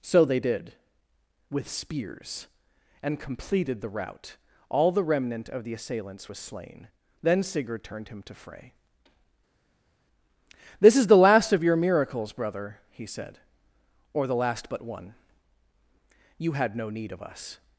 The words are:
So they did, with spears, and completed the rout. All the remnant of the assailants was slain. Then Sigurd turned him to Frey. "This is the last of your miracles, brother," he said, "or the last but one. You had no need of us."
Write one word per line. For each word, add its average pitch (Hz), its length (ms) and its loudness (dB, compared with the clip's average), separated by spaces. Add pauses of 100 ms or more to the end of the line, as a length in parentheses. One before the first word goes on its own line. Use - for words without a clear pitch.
So 165 240 6
they 131 140 0
did, 107 340 -4 (760)
with 139 180 -4
spears, - 800 -10 (540)
and 147 180 -4
completed 131 640 -4
the 110 80 -8
rout. - 480 -10 (320)
All 160 220 2
the 185 120 -2
remnant 127 460 -2
of 123 160 -8
the 113 80 -8
assailants 104 560 -10
was 98 120 -14
slain. - 500 -16 (320)
Then 180 220 2
Sigurd 117 400 -6
turned 107 260 -12
him 101 140 -14
to 107 100 -18
Frey. - 400 -20 (2000)
"This 214 160 10
is 262 100 4
the 196 100 10
last 196 360 8
of 175 100 2
your 170 140 4
miracles, 147 560 0
brother," 104 480 -8 (100)
he - 160 -14
said, 101 320 -12 (760)
"or 143 140 -2
the 123 100 -2
last 120 320 -2
but - 140 -8
one. 98 320 -14 (1200)
You 160 140 -2
had 131 220 -2
no 113 160 -6
need 110 220 -8
of 90 100 -14
us." - 380 -16 (180)